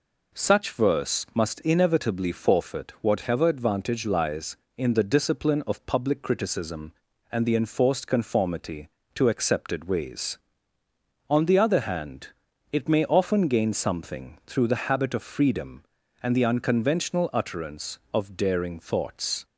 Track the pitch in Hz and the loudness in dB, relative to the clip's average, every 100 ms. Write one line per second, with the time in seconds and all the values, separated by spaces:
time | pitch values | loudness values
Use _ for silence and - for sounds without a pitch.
0 | _ _ _ - - 202 - - 107 78 | _ _ _ -8 4 4 4 2 4 4
1 | 71 - - 117 110 - 160 165 180 165 | 0 -6 -4 0 0 0 0 4 4 2
2 | 117 92 92 - - 92 - 78 - - | 0 -2 -4 0 4 4 2 -10 -10 -4
3 | 110 104 - 123 165 143 117 101 95 117 | 0 0 0 0 0 0 -2 0 -2 -4
4 | 110 90 78 78 - - _ - 127 113 | 0 0 0 -4 -8 -14 _ -4 0 2
5 | 101 139 - 143 151 147 - - - 131 | 4 2 2 -2 0 0 -2 -6 -2 -2
6 | 127 139 - 120 95 - 82 82 78 _ | 0 -4 -2 -2 -2 -6 -6 -8 -12 _
7 | _ _ _ 117 117 113 113 - 131 135 | _ _ _ -2 2 2 0 2 2 2
8 | - 127 - 113 92 85 - 78 73 _ | -2 -2 0 0 0 -4 -8 -12 -14 _
9 | _ - 127 107 - 95 - 82 87 90 | _ 0 0 2 0 0 0 -6 -2 -2
10 | 67 62 - - _ _ _ _ _ _ | -2 -8 -10 -10 _ _ _ _ _ _
11 | _ _ _ 151 160 185 220 180 110 87 | _ _ _ 2 4 4 4 2 0 -4
12 | 76 65 - _ _ _ _ 147 127 156 | -6 -12 -18 _ _ _ _ -4 2 0
13 | 151 160 185 208 165 120 110 101 104 87 | 4 2 2 0 2 2 2 0 -2 -2
14 | - 65 65 - - - 117 123 - 135 | -6 -12 -12 -18 -6 0 2 0 -2 -2
15 | 131 117 - - 143 92 67 64 _ _ | -2 -4 -6 0 0 0 -6 -14 _ _
16 | _ _ 123 123 117 120 - 120 117 170 | _ _ -2 2 2 2 2 2 2 0
17 | - 175 175 120 - 87 78 76 - - | -2 -2 0 -2 -4 -6 -8 -10 -14 -14
18 | _ 110 98 92 98 90 87 82 - 98 | _ -4 -4 -2 0 0 -2 -6 -4 -4
19 | 69 - - - - | -4 -8 -8 -8 -10